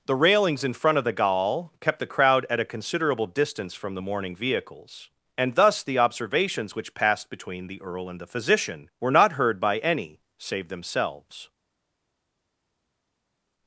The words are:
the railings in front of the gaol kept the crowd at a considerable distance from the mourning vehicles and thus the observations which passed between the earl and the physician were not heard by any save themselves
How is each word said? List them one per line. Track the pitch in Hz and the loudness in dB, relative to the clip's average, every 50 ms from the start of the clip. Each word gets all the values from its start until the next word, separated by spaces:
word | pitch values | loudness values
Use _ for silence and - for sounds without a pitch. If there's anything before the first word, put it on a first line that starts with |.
| _ | _
the | - 135 | -2 2
railings | 131 151 180 208 208 202 180 147 123 139 | 4 6 6 6 6 4 2 0 0 -2
in | 131 120 | -4 -4
front | - - 156 156 | 2 2 2 4
of | 143 120 | 4 2
the | 120 104 | 0 0
gaol | 113 110 98 95 92 95 101 123 165 175 160 _ _ | 2 2 2 4 2 2 0 0 -2 -6 -10 _ _
kept | - 156 - - | -2 -2 -2 -2
the | - | -8
crowd | - - - 139 135 131 131 123 - | -6 2 4 6 6 6 4 2 0
at | 120 113 | -2 -2
a | 110 | -2
considerable | - - 113 107 - - 170 160 151 131 113 110 | -4 -6 -10 -8 -4 -4 -2 0 0 0 0 -2
distance | 92 90 139 147 - - - 98 90 - | -2 0 -2 -2 0 -2 -8 -8 -8 -8
from | - - 101 98 | -8 -8 -8 -6
the | 92 | -6
mourning | 95 98 101 101 98 92 87 | -6 -4 -4 -4 -4 -6 -8
vehicles | 90 117 131 120 98 - - 73 71 - - - - - _ _ _ _ _ _ | -4 -2 0 0 -2 -2 -6 -18 -18 -18 -20 -20 -20 -20 _ _ _ _ _ _
and | - 127 127 117 | -2 -2 0 4
thus | 180 202 214 - - - | 6 6 6 4 2 -6
the | 139 131 123 | -2 2 4
observations | 120 117 - - 117 101 135 160 196 185 - 131 110 98 - | 4 2 2 -4 -6 0 0 0 0 0 -2 -6 -6 -6 -8
which | 113 104 - _ | -10 -10 -10 _
passed | - 110 107 107 101 - _ | 0 2 2 2 2 -2 _
between | 107 95 - 101 92 90 92 | -14 -12 -10 -10 -10 -10 -10
the | 90 98 95 | -10 -12 -12
earl | - 92 87 92 90 90 | -10 -8 -8 -8 -8 -8
and | 90 87 | -10 -12
the | 87 | -12
physician | - - 120 104 139 208 214 - - 87 76 73 - _ _ | -8 -8 -6 2 2 2 2 2 -6 -8 -12 -14 -20 _ _
were | 120 127 | -2 4
not | 135 160 196 214 156 | 6 6 6 6 2
heard | 131 131 117 104 92 | 0 0 0 2 2
by | 107 104 101 110 | 0 0 0 0
any | - 165 170 135 90 76 76 _ _ _ _ | 0 -2 -2 -2 -4 -10 -14 _ _ _ _
save | _ - - - 98 92 80 | _ -8 -6 -6 -6 -6 -6
themselves | 92 87 85 - - 135 110 82 71 71 _ _ - - - _ _ _ _ _ _ _ _ _ _ _ _ _ _ _ _ _ _ _ _ _ _ _ _ _ _ _ _ _ _ _ _ _ _ _ _ _ _ _ _ _ _ _ _ | -10 -10 -10 -6 -2 -2 -2 -2 -4 -12 _ _ -20 -20 -20 _ _ _ _ _ _ _ _ _ _ _ _ _ _ _ _ _ _ _ _ _ _ _ _ _ _ _ _ _ _ _ _ _ _ _ _ _ _ _ _ _ _ _ _